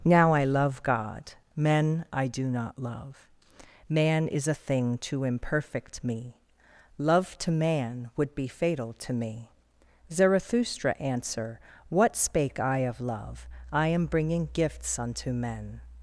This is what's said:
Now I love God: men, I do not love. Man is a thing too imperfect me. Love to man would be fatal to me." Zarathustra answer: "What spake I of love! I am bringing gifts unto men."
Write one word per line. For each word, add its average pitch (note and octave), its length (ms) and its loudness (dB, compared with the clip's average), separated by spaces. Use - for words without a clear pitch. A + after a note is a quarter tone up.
Now E3+ 300 8
I C#3+ 120 4
love C#3 360 2
God: A2 520 -2
men, D#3 560 2
I C3+ 160 0
do C3 220 -2
not A#2+ 300 -4
love. B2 500 -10
Man D#3 400 2
is D3 200 -2
a D3+ 80 0
thing B2 420 0
too C3+ 260 -4
imperfect C3 800 -4
me. A#2+ 340 -6
Love E3 420 2
to F3 120 0
man C3+ 640 0
would C#3 180 -2
be C3+ 140 -4
fatal C3 460 -2
to - 180 -8
me." A2+ 380 -4
Zarathustra F#3+ 880 2
answer: A#2 600 -4
"What - 260 4
spake - 420 0
I C3 200 0
of B2 220 -2
love! A#2 480 -8
I D#3 160 2
am E3+ 180 2
bringing D#3+ 480 0
gifts - 440 -2
unto A#2+ 360 -6
men." A2+ 480 -6